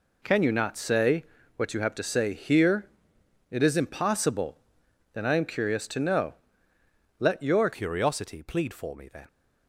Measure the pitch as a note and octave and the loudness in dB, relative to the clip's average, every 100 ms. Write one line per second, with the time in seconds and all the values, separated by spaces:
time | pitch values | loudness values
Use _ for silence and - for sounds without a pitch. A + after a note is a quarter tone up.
0 | _ _ - G#3 D3 A2+ A2 - - A2+ | _ _ 2 4 4 2 -2 -6 0 4
1 | A2+ E3 - _ _ - A2+ A2 A2 - | 4 2 -4 _ _ -6 -4 0 -2 -2
2 | - B2 G#2+ G2 - D3+ E3+ G3+ - _ | -2 0 0 -4 2 4 6 2 -4 _
3 | _ _ _ _ _ B2 D3+ D3+ B2+ - | _ _ _ _ _ 2 2 2 -2 -2
4 | F#3 G#3+ D#3 G2+ D#2+ - _ _ _ _ | -2 0 0 -2 -6 -8 _ _ _ _
5 | _ A2+ A2+ D#3+ D#3+ - G#2+ G#2+ - C3+ | _ -6 0 0 0 -2 -2 -2 -4 -4
6 | D#3 F#3 E2 - _ _ _ _ _ _ | 0 0 -2 -8 _ _ _ _ _ _
7 | _ _ C3+ - C#3 F#3 A3 - F2+ E2+ | _ _ 0 0 0 2 0 -2 -4 0
8 | C3 - G2+ D#2+ - E3+ D3 - - C#2 | 0 -2 -10 -12 -6 -4 -4 -8 -12 -12
9 | C2+ - - _ _ _ | -16 -18 -20 _ _ _